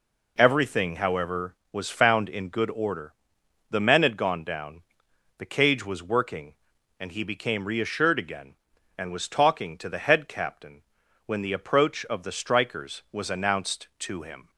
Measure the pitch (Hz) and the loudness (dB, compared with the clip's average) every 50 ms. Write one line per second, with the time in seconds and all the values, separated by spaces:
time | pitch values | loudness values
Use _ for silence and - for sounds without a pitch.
0 | _ _ _ _ _ _ _ - 117 127 135 151 143 117 - 113 95 87 85 82 | _ _ _ _ _ _ _ 8 8 8 8 6 0 0 0 -2 -2 -2 -2 -2
1 | 98 92 90 90 87 85 90 90 90 90 - _ _ _ - 101 92 - - - | 0 0 0 0 -2 -2 -4 -4 -6 -8 -10 _ _ _ -6 -6 -6 -6 4 6
2 | 123 117 113 110 104 - 78 101 95 90 - 113 113 104 - 113 107 104 92 82 | 6 6 6 4 2 -2 -6 -8 -8 -6 -2 -2 -2 -2 -2 -4 -4 -4 -4 -6
3 | 76 76 _ _ _ _ _ _ _ _ _ _ _ _ 110 104 104 113 139 160 | -8 -14 _ _ _ _ _ _ _ _ _ _ _ _ -2 2 6 6 6 6
4 | 160 135 110 92 107 95 90 82 78 87 82 76 76 73 78 82 _ _ _ _ | 6 2 0 0 -2 -2 -2 -2 -4 -6 -6 -6 -8 -12 -14 -18 _ _ _ _
5 | _ _ _ _ _ _ _ _ 120 _ - - 139 143 139 120 104 101 98 82 | _ _ _ _ _ _ _ _ -14 _ 0 2 2 2 2 0 -4 -8 -8 -8
6 | 87 87 113 123 120 - - 82 73 73 _ _ _ _ _ _ _ _ _ _ | -4 0 0 0 0 -2 -8 -12 -12 -14 _ _ _ _ _ _ _ _ _ _
7 | 92 92 85 107 107 90 104 - - 123 110 104 95 101 110 113 107 - - - | -12 -10 -8 -8 -6 -6 -8 -6 -4 -4 -4 -2 -4 -4 -2 -2 -2 -4 0 2
8 | 151 165 165 127 87 76 82 73 69 67 - _ _ _ _ _ _ _ _ - | 2 2 2 0 -4 -6 -12 -14 -14 -18 -20 _ _ _ _ _ _ _ _ -8
9 | 92 90 90 90 - - - - 143 151 160 - 104 85 80 - - 95 92 87 | -8 -6 -6 -8 -8 -6 2 4 4 4 4 0 -10 -10 -10 -12 -10 -10 -10 -6
10 | - 139 156 160 147 - - 107 87 73 - _ - 76 71 73 _ _ _ _ | 4 4 4 4 4 -10 -6 -6 -6 -6 -6 _ -20 -20 -20 -20 _ _ _ _
11 | _ _ _ _ _ - 107 104 98 98 92 92 _ - - 139 147 151 - - | _ _ _ _ _ -4 -4 -2 -2 -2 -4 -4 _ 2 4 4 4 4 0 -8
12 | - - 117 98 90 95 - - - - 120 123 127 123 - 82 71 69 - - | -6 -6 -6 -6 -6 -8 -8 -8 -2 2 2 2 2 2 -6 -12 -12 -12 -14 -16
13 | _ _ - 104 98 - 95 92 98 101 98 98 92 - - - - _ _ _ | _ _ -8 -6 -4 -4 -4 -2 0 0 0 0 -2 -6 -8 -8 -10 _ _ _
14 | - - 104 85 76 78 76 65 - _ _ | -10 -8 -8 -8 -10 -12 -16 -16 -18 _ _